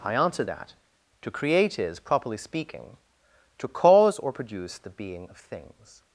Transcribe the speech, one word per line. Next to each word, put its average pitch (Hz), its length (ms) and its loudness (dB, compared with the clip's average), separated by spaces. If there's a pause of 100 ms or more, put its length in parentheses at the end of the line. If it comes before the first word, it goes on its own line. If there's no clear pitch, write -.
I 101 100 -2
answer 147 300 2
that, 85 300 -8 (480)
To 113 100 -8
create 175 460 2
is, 87 220 -4
properly 127 380 -2
speaking, 117 600 -10 (600)
to - 100 -8
cause 196 500 6
or 135 140 -4
produce 104 480 -10
the - 120 -16
being 92 380 -10
of - 100 -20
things. - 680 -18 (100)